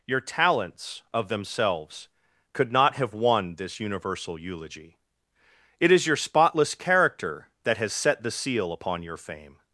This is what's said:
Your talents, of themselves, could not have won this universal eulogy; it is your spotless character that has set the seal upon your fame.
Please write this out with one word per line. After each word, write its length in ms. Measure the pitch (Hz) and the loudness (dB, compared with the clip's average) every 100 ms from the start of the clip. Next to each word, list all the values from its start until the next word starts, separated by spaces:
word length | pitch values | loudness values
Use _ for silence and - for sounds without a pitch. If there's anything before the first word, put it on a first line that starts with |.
Your 160 | - 131 | -2 -4
talents, 800 | - - 175 139 87 - - - _ | -2 2 4 4 -2 -8 -14 -14 _
of 160 | 113 98 | -4 -2
themselves, 800 | 107 98 - 107 85 78 - - _ _ _ _ | -4 -4 -2 0 0 -8 -18 -20 _ _ _ _
could 180 | - 123 | -2 2
not 240 | 131 143 | 4 4
have 180 | 139 123 | 2 -6
won 420 | 107 120 113 90 | 0 2 2 0
this 240 | 82 92 - | -8 -10 -6
universal 580 | 107 98 95 92 - 82 | -6 -4 -4 -6 -8 -10
eulogy; 600 | 87 87 78 78 82 _ _ _ _ _ _ _ _ _ | -10 -10 -12 -16 -18 _ _ _ _ _ _ _ _ _
it 120 | 170 | 6
is 140 | 180 | 6
your 120 | 156 147 | 4 -2
spotless 580 | - 160 160 160 147 | 2 4 4 4 0
character 720 | - 175 185 160 - 87 73 - _ | 0 2 4 4 0 -8 -8 -16 _
that 140 | 120 110 | -2 0
has 160 | 107 | -2
set 280 | - 151 135 | 0 0 0
the 100 | 113 | -4
seal 420 | - 139 120 90 | -6 -4 -2 -2
upon 320 | 82 95 87 | -4 -4 -4
your 140 | 85 82 | -6 -12
fame. 420 | - 76 73 71 _ | -12 -16 -16 -20 _